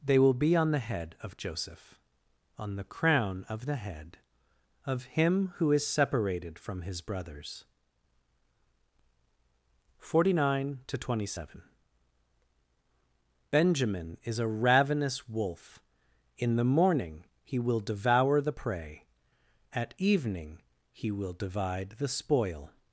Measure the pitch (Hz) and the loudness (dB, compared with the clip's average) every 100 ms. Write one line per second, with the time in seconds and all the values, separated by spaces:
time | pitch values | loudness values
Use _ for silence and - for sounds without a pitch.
0 | 139 135 135 127 151 170 156 147 110 95 | 4 6 6 4 2 4 2 0 -2 -6
1 | 82 - 98 - 92 80 - 80 - - | -6 -10 -12 -8 -8 -6 -10 -12 -20 -20
2 | _ _ _ _ _ - 104 98 95 - | _ _ _ _ _ -10 -8 -8 -8 -2
3 | 165 143 101 92 - 110 127 139 101 78 | 2 4 2 -4 -8 -8 -6 -6 -6 -10
4 | 80 - _ _ _ _ _ _ - 131 | -14 -20 _ _ _ _ _ _ -6 -6
5 | 127 - 165 190 190 - 156 147 - - | -4 0 2 2 -2 -2 2 2 0 0
6 | 143 131 101 90 85 80 - 92 87 87 | 2 2 0 -2 -6 -12 -10 -8 -6 -8
7 | - 95 85 73 73 - - _ _ _ | -6 -8 -8 -12 -14 -16 -20 _ _ _
8 | _ _ _ _ _ _ _ _ _ _ | _ _ _ _ _ _ _ _ _ _
9 | _ _ _ _ _ _ _ _ _ _ | _ _ _ _ _ _ _ _ _ _
10 | - 160 180 175 139 139 139 139 - 127 | 0 2 4 2 2 0 -4 -8 -8 -8
11 | - 117 101 - 78 - - _ _ _ | -4 -4 -4 -8 -12 -16 -20 _ _ _
12 | _ _ _ _ _ _ _ _ _ _ | _ _ _ _ _ _ _ _ _ _
13 | _ _ _ _ _ 147 180 151 120 95 | _ _ _ _ _ 4 4 4 2 -2
14 | 82 - - 113 113 107 123 127 139 147 | -6 -8 -6 -2 -2 2 6 6 4 0
15 | 143 - - 110 101 80 - - _ _ | -2 -6 -6 -2 -2 -4 -16 -20 _ _
16 | _ _ _ - 120 117 120 143 185 156 | _ _ _ -4 0 2 4 4 4 2
17 | 85 78 - _ _ 127 120 117 101 104 | -2 -12 -18 _ _ -2 0 0 -2 -2
18 | 120 123 135 147 143 - 123 90 78 76 | 4 4 6 2 0 -4 -4 -4 -8 -16
19 | _ _ _ _ _ _ _ 123 117 - | _ _ _ _ _ _ _ -6 -6 -2
20 | 190 196 123 90 76 80 _ _ _ - | 2 2 0 -4 -8 -16 _ _ _ -6
21 | 110 101 95 87 98 98 92 92 95 107 | -4 -4 -6 -4 -6 -2 -2 -4 -8 -6
22 | 139 - - 143 101 78 73 _ _ | -6 -6 0 2 2 -4 -14 _ _